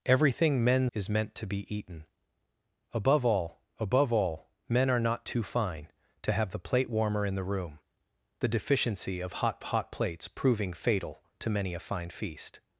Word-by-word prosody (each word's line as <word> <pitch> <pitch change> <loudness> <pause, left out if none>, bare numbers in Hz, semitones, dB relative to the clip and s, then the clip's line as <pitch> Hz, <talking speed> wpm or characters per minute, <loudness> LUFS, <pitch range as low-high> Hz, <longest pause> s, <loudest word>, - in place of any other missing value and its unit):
Everything 135 0 +5
men 125 +1 +4
is 100 -3 -1
meant 110 0 0
to 110 - -5
be 100 0 -4
eaten. 90 -6 -8 0.9
Above 130 +4 +3
all 95 -9 +1 0.2
above 125 +4 +3
all, 90 -9 0 0.2
men 125 +3 +4
are 125 -2 +3
not 115 0 0
too 120 - 0
fine 95 -8 -3 0.3
to - - 0
have 110 -4 0
the - - -5
plate 125 +8 +1
warmer 105 -2 +1
in 100 - -1
the 95 -1 -2
room, 90 -5 -4 0.6
the - - +2
deficiency 110 -5 +2
of 90 -1 -6
hot - - -1
hot - - -1
plates 85 0 -2
proving 110 -8 +1
fatal 85 - -1 0.2
to 110 - -3
many 100 -4 -1
a - - -5
fine 85 -1 -5
feast. 90 -4 -5
105 Hz, 175 wpm, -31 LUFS, 95-120 Hz, 0.9 s, Everything